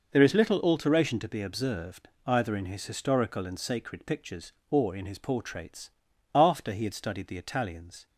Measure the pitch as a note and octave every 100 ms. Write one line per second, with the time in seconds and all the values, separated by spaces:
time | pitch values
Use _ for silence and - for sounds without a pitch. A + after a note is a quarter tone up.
0 | _ C#3 C#3 G3 A3 G3 E3+ D#3+ D3 D#3+
1 | D#3+ A2 - G#2+ G2 G2+ C3 G2+ F2 -
2 | - _ - B2 A#2 G2+ F#2 G2 - A2
3 | - C3 A2+ G#2+ F#2 F#2 - A#2 - -
4 | - D3+ - F2 - _ _ D3 G#2+ F#2+
5 | F#2+ F#2+ - B2 - F#2+ E2 - - _
6 | _ _ _ C#3 E3+ D#3 - G2+ G#2+ -
7 | A2 G2 F#2 F#2 - C3+ G#2+ E2 E2+ -
8 | -